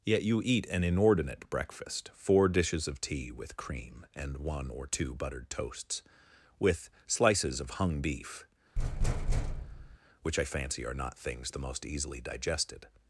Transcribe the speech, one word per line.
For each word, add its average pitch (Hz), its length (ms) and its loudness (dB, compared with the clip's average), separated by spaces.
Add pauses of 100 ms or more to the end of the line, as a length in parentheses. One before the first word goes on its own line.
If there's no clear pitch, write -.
Yet 107 200 2
you 110 200 4
eat 120 220 2
an 90 180 0
inordinate 87 680 4
breakfast, - 640 -6
four 98 320 6
dishes 87 400 2
of 73 120 -6
tea 64 320 -6
with - 240 -12
cream, 60 600 -10
and 71 220 -6
one 71 340 -4
or 67 160 -8
two 64 260 -2
buttered 65 380 -8
toasts, - 500 -6 (560)
with 92 320 2 (160)
slices 82 560 4
of - 100 -8
hung 82 300 0
beef, 69 460 -4 (1800)
which - 180 0
I 69 40 2
fancy 67 400 -4
are 62 100 -6
not 65 220 -6
things 62 360 -8
the 71 80 -8
most 65 240 -6
easily 69 360 -6
digested. - 680 -4 (200)